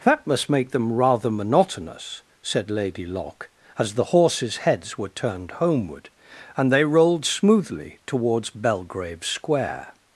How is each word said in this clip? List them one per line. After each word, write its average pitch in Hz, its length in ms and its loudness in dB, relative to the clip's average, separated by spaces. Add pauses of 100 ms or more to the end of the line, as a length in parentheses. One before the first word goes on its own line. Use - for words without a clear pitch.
"That 294 220 2
must 139 240 -2
make 135 220 0
them 117 220 0
rather 123 360 2
monotonous," 107 920 -2 (180)
said 104 300 -4
Lady 98 340 -4
Locke, 87 460 -10 (260)
as 110 160 -2
the 110 120 0
horses' 160 520 2
heads - 400 -2
were 101 120 -6
turned 92 420 -6
homeward, 117 580 -2 (480)
and 135 140 2
they 139 120 4
rolled 165 420 4
smoothly - 840 2
towards 117 420 0
Belgrave 92 760 -4
Square. - 680 -4 (220)